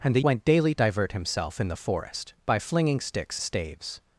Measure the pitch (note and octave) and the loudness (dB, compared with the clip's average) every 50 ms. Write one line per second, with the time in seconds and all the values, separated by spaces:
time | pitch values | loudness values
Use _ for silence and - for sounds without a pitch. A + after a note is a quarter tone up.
0 | - C#3 A#2+ B2+ C#3+ D3 C3 A2 _ D#3 D#3 E3 D#3 D#3+ D3+ - A#2+ A2 F#2 G#2 | 2 4 2 4 4 4 2 4 _ 4 4 6 4 2 2 4 2 2 2 0
1 | G2+ - - G2+ F2 - - - E2 D2+ - - A2 F2+ E2 - - - F#2+ E2 | -2 0 -2 -6 -4 -4 -4 -4 -4 -4 -4 -4 -4 -4 -4 -4 -2 -2 -2 -2
2 | - - - - - - - _ _ - A#2 G#2 - - E3 E3+ D#3+ D3+ C#3+ A#2+ | -4 -8 -12 -12 -12 -12 -18 _ _ 0 0 0 0 0 0 2 2 2 0 0
3 | - - - G2+ D2+ - - - - - - G2 E2 D#2 C#2+ - - - - - | -4 -4 -6 -6 -6 -6 -8 -8 -8 -4 -4 -4 -4 -4 -10 -12 -14 -14 -14 -14
4 | _ _ _ | _ _ _